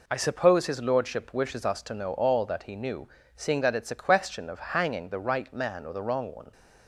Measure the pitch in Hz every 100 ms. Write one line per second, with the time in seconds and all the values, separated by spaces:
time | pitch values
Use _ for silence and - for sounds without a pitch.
0 | _ 127 - - 175 180 165 131 120 127
1 | 117 117 - 123 131 120 107 101 - 107
2 | 95 - 123 127 95 87 - 101 127 87
3 | - - - - - 147 131 117 - 117
4 | - 190 - - 82 87 - 165 175 104
5 | 90 98 107 131 110 120 123 92 78 95
6 | 107 131 110 60 - - - -